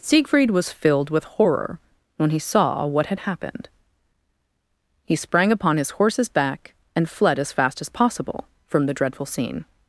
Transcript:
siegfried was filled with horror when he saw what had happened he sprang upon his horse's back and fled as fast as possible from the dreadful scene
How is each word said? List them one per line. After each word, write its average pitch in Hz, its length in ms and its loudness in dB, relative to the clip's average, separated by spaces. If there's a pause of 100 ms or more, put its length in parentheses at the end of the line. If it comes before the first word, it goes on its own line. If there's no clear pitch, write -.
siegfried 285 460 4
was 180 220 0
filled 147 400 -2
with 156 140 -2
horror - 540 0 (380)
when 156 140 0
he 156 80 -2
saw 147 480 0
what 147 180 0
had 190 140 -6
happened - 480 -8 (1400)
he 160 120 0
sprang 185 360 2
upon 170 240 0
his 143 160 -2
horse's 220 380 0
back 139 440 -2 (220)
and 165 140 0
fled 156 280 2
as 139 140 -4
fast 135 300 0
as - 80 -10
possible - 560 -2 (200)
from 147 200 0
the 139 80 -2
dreadful 135 320 -4
scene 120 400 -6 (220)